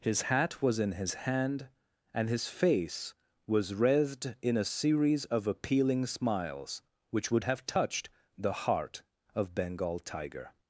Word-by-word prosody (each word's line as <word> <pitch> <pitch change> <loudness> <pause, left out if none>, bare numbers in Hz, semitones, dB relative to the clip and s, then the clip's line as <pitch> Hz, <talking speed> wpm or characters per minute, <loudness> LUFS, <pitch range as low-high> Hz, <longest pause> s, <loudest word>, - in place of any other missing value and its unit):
His 110 -2 +2
hat 150 +6 +2
was 120 -5 +3
in 105 -3 +1
his 95 -2 -2
hand 130 +1 -1 0.4
and 115 -1 0
his 120 +1 0
face 125 - +1 0.3
was 105 -2 +1
wreathed 135 +1 +3
in 120 -1 +2
a 105 - +1
series 150 +3 +3
of 115 -3 -1
appealing 130 +5 +2
smiles 90 - -3 0.3
which - - -1
would 115 -1 +2
have 130 +1 -2
touched - - 0 0.3
the - - 0
heart - - -2 0.3
of 100 -5 -2
Bengal 90 -1 -3
tiger. - - -9
120 Hz, 145 wpm, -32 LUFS, 100-135 Hz, 0.4 s, was